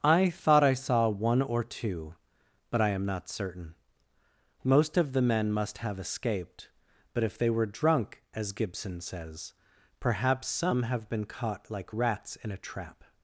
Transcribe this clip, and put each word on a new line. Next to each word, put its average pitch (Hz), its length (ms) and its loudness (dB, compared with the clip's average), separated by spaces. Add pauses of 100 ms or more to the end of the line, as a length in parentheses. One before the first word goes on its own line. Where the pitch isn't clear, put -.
"I 170 280 6
thought 151 320 6
I 135 100 6
saw 120 360 2
one 113 340 2
or 120 200 0
two, 82 520 -6 (560)
but 113 100 2
I 107 80 4
am 98 160 0
not 95 240 -4
certain. 87 460 -8 (880)
Most 139 340 4
of 147 160 0
the 131 80 2
men 110 300 2
must 104 280 -2
have 101 200 -4
escaped, - 720 -6 (440)
but 117 100 0
if 110 140 -2
they 120 120 2
were 113 160 2
drunk, 131 580 0 (100)
as 104 180 -4
Gibson 92 500 -4
says, 82 520 -10 (460)
perhaps 127 480 0
some 127 360 0
have 117 240 -2
been 107 180 -2
caught - 440 -6
like 101 240 -8
rats 113 460 -2
in 104 140 -6
a 95 60 -6
trap." - 460 -12 (200)